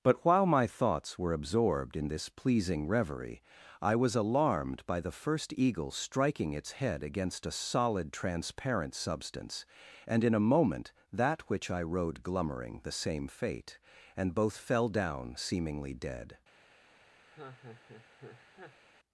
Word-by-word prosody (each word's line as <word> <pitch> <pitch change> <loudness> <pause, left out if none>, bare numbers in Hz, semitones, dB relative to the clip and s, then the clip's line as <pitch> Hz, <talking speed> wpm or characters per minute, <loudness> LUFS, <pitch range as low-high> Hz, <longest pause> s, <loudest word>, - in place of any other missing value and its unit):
But 125 +4 +5
while 185 +3 +8
my 140 -7 +6
thoughts 110 - -1
were 90 -1 0
absorbed 75 - +1
in 75 -1 -2
this 75 +1 -4
pleasing 95 - +1
reverie 85 - -1 0.4
I 105 +4 +4
was 125 +1 +3
alarmed 110 - +2
by 90 - -1
the 90 +1 -5
first 155 0 -2
eagle 120 - +1
striking 135 - 0
its 75 - -6
head - - -3
against 90 +5 -4
a - - -4
solid 105 - 0
transparent 85 +2 -3
substance, - - -5 0.4
and 115 0 +3
in 120 -1 +6
a 105 -1 +4
moment - - +4 0.2
that - - +2
which - - -2
I 90 -1 -2
rode 85 0 -3
glummering 80 -10 -4
the - - -8
same 75 -4 -2
fate, - - -6 0.4
and 95 -2 -1
both 110 0 +1
fell 120 -4 +2
down 75 - -2
seemingly 75 -6 -3
dead. - - -10
90 Hz, 135 wpm, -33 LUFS, 75-115 Hz, 0.4 s, while